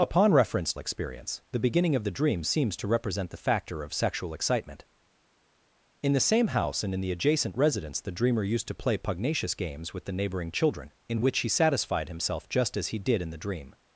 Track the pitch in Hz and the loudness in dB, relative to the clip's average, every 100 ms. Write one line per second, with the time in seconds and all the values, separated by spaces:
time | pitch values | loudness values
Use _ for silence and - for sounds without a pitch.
0 | - 170 208 151 113 104 82 - - - | 2 4 6 6 6 2 -2 -4 -6 -4
1 | 76 64 - - _ 120 120 156 175 135 | -6 -6 -10 -12 _ 0 2 4 2 2
2 | 104 90 151 92 78 156 123 - 101 117 | 0 0 0 2 0 0 0 -2 0 0
3 | 104 92 90 - - 107 - 80 76 - | 0 -4 -4 -4 0 0 0 -8 -6 -2
4 | 107 - 87 78 - 123 71 71 - _ | -2 -2 -8 -4 0 -2 -2 -16 -18 _
5 | _ _ _ _ _ _ _ _ _ _ | _ _ _ _ _ _ _ _ _ _
6 | 139 139 - 226 220 120 76 - 101 95 | 2 2 4 4 4 2 0 -2 -2 -2
7 | 95 90 139 156 107 104 151 117 78 - | -2 2 2 2 0 2 2 2 -4 -6
8 | - 90 127 117 101 113 - 101 131 104 | -6 0 2 4 2 0 -2 -2 0 0
9 | - 87 123 160 - - 87 73 82 92 | -2 -2 -2 -2 -4 -4 -4 -4 -8 -8
10 | - 92 101 92 85 - 156 85 69 _ | -4 -2 -2 -2 -4 0 0 0 -12 _
11 | - 117 127 - 117 - 160 135 - 85 | -4 0 0 0 -2 2 2 2 0 -2
12 | 78 82 - 82 - 123 123 101 85 107 | -2 -6 -4 -4 -2 0 0 -2 -4 -4
13 | 98 107 85 80 101 87 67 - _ | 0 0 0 -4 -6 -6 -10 -20 _